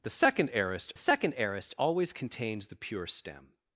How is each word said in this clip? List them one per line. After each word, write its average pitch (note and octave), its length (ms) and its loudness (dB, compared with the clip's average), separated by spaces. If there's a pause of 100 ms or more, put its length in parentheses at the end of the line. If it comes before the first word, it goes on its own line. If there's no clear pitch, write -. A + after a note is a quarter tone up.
The - 60 -6
second A3 400 4
Aorist F#2+ 460 0
second - 380 2
Aorist G2+ 440 -4
always E3 340 2
contains A2 540 -4
the - 100 -18
pure F#2 300 -6
stem. C#2 500 -10 (200)